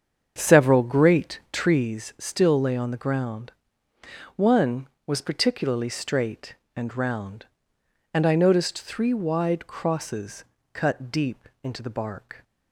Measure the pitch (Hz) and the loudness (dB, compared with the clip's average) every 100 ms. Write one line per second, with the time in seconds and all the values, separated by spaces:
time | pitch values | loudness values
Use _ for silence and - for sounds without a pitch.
0 | _ _ _ - - 160 131 131 120 139 | _ _ _ -10 6 8 8 4 4 4
1 | 156 170 - - _ - 175 156 117 110 | 6 4 0 -16 _ -4 2 2 0 -6
2 | - - - - 180 143 131 127 120 120 | -12 -14 -12 2 4 4 2 -2 -4 -4
3 | 135 135 123 110 123 _ _ _ _ _ | -4 -2 -4 -8 -14 _ _ _ _ _
4 | - - - - 208 247 135 123 135 _ | -20 -20 -16 0 2 4 2 -2 -10 _
5 | - 143 - 151 247 247 143 120 117 - | -6 -4 -4 0 -2 0 -4 -2 -4 -8
6 | - 139 117 113 - - _ - 120 117 | -4 -2 -2 -6 -18 -20 _ -8 -8 -4
7 | 127 113 98 107 - _ _ _ _ _ | -4 -4 -8 -14 -20 _ _ _ _ _
8 | _ 160 160 160 185 180 170 - - - | _ 0 2 4 4 4 0 -10 -14 -4
9 | 233 240 165 160 170 170 - - 170 160 | -2 -2 -2 -2 -2 -2 -6 -6 -4 -2
10 | - 110 101 - - _ _ - 151 - | -6 -10 -10 -16 -20 _ _ -2 -2 -2
11 | 127 156 139 110 _ _ 131 120 120 110 | -6 -4 -4 -6 _ _ -12 -10 -8 -6
12 | 110 101 _ - _ _ _ | -8 -10 _ -20 _ _ _